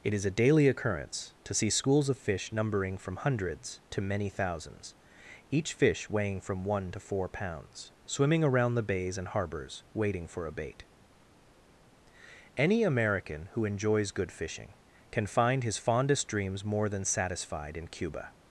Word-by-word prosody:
It 105 Hz, -, +1 dB
is 100 Hz, -1 st, -1 dB
a 100 Hz, -, +2 dB
daily 140 Hz, +9 st, +7 dB
occurrence 130 Hz, -, -1 dB
to -, -, -7 dB
see 110 Hz, -, +3 dB
schools 140 Hz, +6 st, +5 dB
of 135 Hz, -, +1 dB
fish 100 Hz, -3 st, -2 dB
numbering 105 Hz, -4 st, -1 dB
from 95 Hz, -1 st, -9 dB
hundreds 115 Hz, -8 st, -3 dB
to -, -, -3 dB
many 100 Hz, +1 st, -2 dB
thousands, 95 Hz, -5 st, -6 dB, 0.6 s
each -, -, +1 dB
fish -, -, +3 dB
weighing 100 Hz, -2 st, -1 dB
from 95 Hz, -2 st, -5 dB
one 100 Hz, -2 st, -1 dB
to 105 Hz, -, -9 dB
four 95 Hz, -2 st, -3 dB
pounds, -, -, -9 dB, 0.2 s
swimming 155 Hz, +4 st, +4 dB
around 125 Hz, -4 st, +4 dB
the 120 Hz, -1 st, +1 dB
bays 95 Hz, -2 st, -2 dB
and 90 Hz, -, -7 dB
harbors -, -, -5 dB
waiting 100 Hz, -6 st, -1 dB
for -, -, -7 dB
a -, -, -8 dB
bait. -, -, -10 dB, 1.7 s
Any 210 Hz, +9 st, +5 dB
American 100 Hz, -, +1 dB
who 115 Hz, -2 st, 0 dB
enjoys 105 Hz, 0 st, +1 dB
good -, -, -3 dB
fishing -, -, -8 dB, 0.4 s
can 115 Hz, -4 st, 0 dB
find 125 Hz, +5 st, +3 dB
his 110 Hz, -5 st, 0 dB
fondest 130 Hz, +4 st, +3 dB
dreams 100 Hz, -1 st, -3 dB
more 105 Hz, 0 st, 0 dB
than 100 Hz, -1 st, -5 dB
satisfied 85 Hz, -5 st, -1 dB
in 85 Hz, 0 st, -9 dB
Cuba. -, -, -8 dB
105 Hz, 160 wpm, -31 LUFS, 95-120 Hz, 1.7 s, daily